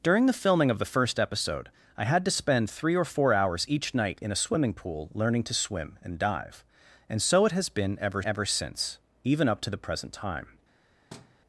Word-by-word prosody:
During 200 +9 +5
the 260 - +5
filming 185 - +4
of 110 - -3
the - - -3
first 125 -3 +1
episode - - -1 0.3
I 105 - -3
had 175 - +3
to 195 - +2
spend 125 - +2
three 160 +2 0
or 175 -1 +2
four 140 -2 +3
hours 90 -3 +1
each 145 -1 -2
night 105 -8 0
in 105 - -6
a 95 - +1
swimming 140 -10 +1
pool 75 -5 -10
learning 115 +2 +1
to 125 - -7
swim 115 - -2
and 90 -1 -10
dive. 100 +4 -3 0.4
And 110 -1 -3
so 185 - +6
it 220 - +3
has 190 -1 -1
been 100 -1 -3
ever 100 -1 -2
ever 105 -1 -1
since, - - -1 0.3
even 145 +5 +3
up 105 - 0
to - - -4
the - - -8
present - - -6
time. - - -8
120 Hz, 210 wpm, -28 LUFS, 100-165 Hz, 0.4 s, so